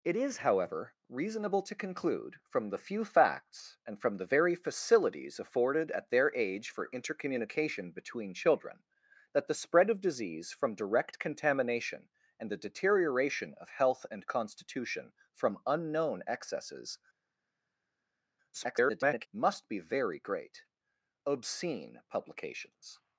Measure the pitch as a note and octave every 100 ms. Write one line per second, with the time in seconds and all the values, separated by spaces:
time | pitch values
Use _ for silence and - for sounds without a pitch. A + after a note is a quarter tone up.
0 | F3 F#3+ C#4 A#3 C3+ G2 F2 E2 - _
1 | _ B2 G3 A3 G#3 G3 G3 G#3 F#3+ F3+
2 | E3+ F2+ A1 - _ C3 G#2+ G2 - G3+
3 | G#3+ E3+ A#2 C2 _ - - - - G#2
4 | A#2+ G2+ F2+ C#3 F3 F3 D#3 - - A3+
5 | C3+ D#2 C2+ - - B2+ B2 D3 D#3 -
6 | - B2 D3 B2+ G2+ G2 A2+ - - B2+
7 | - D3+ C#3 B2+ A2 - D3+ - F2+ -
8 | - A#2+ G2+ F2+ F3 C#3+ - - _ _
9 | _ _ _ C#3+ - D3+ - E3+ G#3 G3+
10 | F#3+ C3 G2 D#2+ E2+ - C3 G#2 G2+ A#2
11 | D#3 - E3+ D3+ D3+ C#3 B2 A#2+ - -
12 | - _ _ _ A2+ G2+ G#2 - F#3+ G3+
13 | E3 B2 C#3 - F2 - - - C3 B2
14 | - G#2+ - B2+ G#2+ - - C3+ A#2 -
15 | B1+ _ _ _ A#2 G2 - D#3 D#3+ D3+
16 | D#3+ F#2+ - A#2 - - - C2+ A#1+ -
17 | _ _ _ _ _ _ _ _ _ _
18 | _ _ _ _ _ - B2 - B2+ G#2
19 | C#3 A#2 - G2+ E3 G3 _ G#2 D#2+ C3+
20 | A2+ D2+ - F#2+ - - _ _ _ _
21 | _ _ - C#3 - - F3 B2+ A#1+ A#1+
22 | _ - - - C#2+ - - _ - -
23 | _